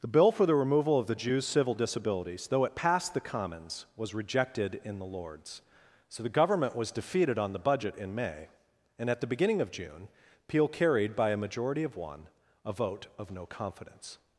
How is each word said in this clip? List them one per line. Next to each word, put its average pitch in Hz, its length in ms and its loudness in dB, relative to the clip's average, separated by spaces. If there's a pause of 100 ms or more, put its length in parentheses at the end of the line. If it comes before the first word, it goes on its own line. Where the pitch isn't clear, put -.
The - 60 -8
Bill 156 240 8
for 208 160 4
the 160 80 6
removal 143 420 4
of 117 80 2
the 113 80 0
Jews' 127 320 0
Civil 127 300 2
Disabilities, 104 720 -2
though 131 180 4
it - 100 -2
passed 175 380 0
the 135 80 -2
Commons, 85 640 -8 (140)
was 107 160 -6
rejected 107 680 -2
in 101 160 -8
the 95 60 -10
Lords; 85 560 -12 (480)
so - 140 -12
the 117 80 -2
Government 160 440 2
was 117 160 -2
defeated 135 480 0
on 101 140 0
the 98 60 -6
Budget 117 380 0
in 98 180 -8
May, 82 340 -6 (500)
and, 120 120 -2
at 120 100 0
the 131 60 -2
beginning 175 340 0
of 104 100 -2
June, 85 380 -12 (400)
Peel 151 200 4
carried 117 460 2
by 110 180 2
a 104 40 2
majority 120 480 -4
of 147 140 -6
one 78 300 -10 (360)
a 107 80 -6
vote 101 360 -4 (100)
of 101 120 -10
no 90 140 -10
confidence. - 760 -12 (200)